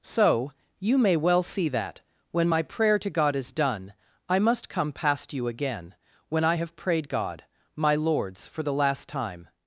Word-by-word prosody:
So, 125 +5 +3 0.3
you 220 +8 +2
may 205 -9 +5
well 175 +3 +4
see 175 -2 -2
that, 130 - -4 0.3
when 170 0 +2
my 165 -1 +3
prayer 215 +5 +3
to 200 - -3
God 150 -4 +2
is 135 -2 -4
done, 110 -10 -1 0.4
I 185 +1 +4
must 230 +3 +2
come 155 -6 -2
past 145 0 -1
you 125 -3 -3
again: 115 -7 -4 0.3
when 160 +1 +1
I 165 +1 +4
have 170 0 -4
prayed 165 -5 -1
God, - - -3 0.3
my 150 -1 +3
lords, 150 -12 -1
for 155 - -6
the 145 -1 -1
last 140 -1 +1
time. 100 - -6
155 Hz, 185 wpm, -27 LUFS, 135-170 Hz, 0.4 s, may